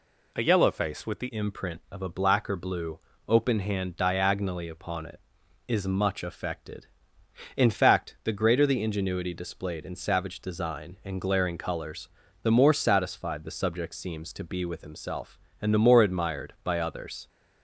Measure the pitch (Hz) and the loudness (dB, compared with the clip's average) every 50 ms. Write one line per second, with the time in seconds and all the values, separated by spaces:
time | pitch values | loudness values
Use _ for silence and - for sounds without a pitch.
0 | _ _ _ _ _ _ _ - 117 139 180 185 147 104 - - 85 80 73 - | _ _ _ _ _ _ _ -2 2 4 4 6 6 4 4 0 -4 -4 -4 -6
1 | - 113 104 _ 127 123 117 110 104 104 98 - - 90 85 82 _ _ - 85 | -6 -6 -6 _ -6 -6 -4 -2 -2 -4 -4 -4 -6 -6 -6 -8 _ _ -8 -6
2 | 95 90 80 92 95 95 98 101 - - 101 87 90 92 92 87 85 82 78 - | -6 -6 -4 0 2 4 2 2 0 -4 -6 -4 -4 -6 -4 -4 -4 -6 -8 -10
3 | _ _ _ _ _ - 110 117 - 127 117 104 92 104 101 95 92 92 85 - | _ _ _ _ _ 2 2 4 4 4 0 0 0 -2 -2 -2 -2 -6 -2 0
4 | 95 92 92 95 95 98 101 101 101 92 90 90 85 82 82 - - 87 85 80 | 0 2 2 2 2 2 2 2 -2 -4 -2 -4 -6 -8 -10 -10 -8 -8 -6 -6
5 | 80 - - - _ _ _ _ _ _ _ _ _ - 120 104 90 95 95 98 | -8 -10 -14 -16 _ _ _ _ _ _ _ _ _ -4 -2 -2 0 0 0 2
6 | 104 101 - - - 87 - - - 85 78 _ _ - - - - _ _ _ | 0 0 -2 -4 -10 -10 -8 -8 -8 -8 -8 _ _ -14 -14 -14 -16 _ _ _
7 | _ _ _ - - _ _ - - - - - 131 117 107 - 135 127 107 92 | _ _ _ -20 -20 _ _ -20 -20 -10 0 4 4 4 4 6 6 6 6 6
8 | - - - _ _ 113 107 98 107 110 120 135 147 139 135 113 104 110 101 104 | 2 -6 -20 _ _ -4 -2 2 4 4 4 4 4 2 2 0 0 -2 0 0
9 | 98 95 92 90 90 90 87 87 90 - - _ 95 90 85 80 78 - 90 - | 0 0 0 -2 -2 -4 -6 -6 -10 -12 -8 _ -6 -4 -4 -4 -8 -10 -10 -8
10 | - - 98 92 90 92 - - - 92 85 87 87 80 76 71 76 82 92 - | -2 0 0 0 0 -4 -10 -8 -8 -8 -6 -4 -4 -4 -6 -8 -10 -14 -16 -12
11 | _ 98 95 95 90 95 98 95 92 90 85 82 - - 87 82 80 78 76 - | _ -6 -6 -4 -2 0 2 2 2 0 -2 -4 -4 -4 -4 -4 -4 -8 -10 -12
12 | - _ _ _ _ _ _ _ _ 113 113 120 135 147 151 - - 120 101 98 | -16 _ _ _ _ _ _ _ _ 2 4 6 6 6 4 2 2 2 2 2
13 | 92 - - - - 85 78 76 78 82 - - - 92 82 87 85 - - - | 2 -2 -8 -8 -6 -6 -6 -6 -8 -10 -6 -2 -2 -2 -2 -2 -8 -8 -8 -10
14 | - 95 82 78 80 - - - 92 - 92 90 90 87 85 - - 76 76 - | -8 -8 -6 -6 -10 -12 -10 -10 -8 -6 -4 -4 -4 -4 -6 -8 -10 -14 -14 -10
15 | - - 82 76 - - - _ _ _ _ _ - 104 107 107 110 120 123 120 | -8 -8 -6 -6 -8 -10 -18 _ _ _ _ _ 0 2 4 6 8 8 8 8
16 | 110 92 92 90 85 80 78 69 69 - - _ _ 90 87 85 82 82 - - | 8 6 2 0 -2 -2 -4 -6 -10 -12 -16 _ _ -2 0 0 -2 -4 -4 -8
17 | 57 - - - - _ _ _ _ _ _ _ | -12 -10 -12 -14 -16 _ _ _ _ _ _ _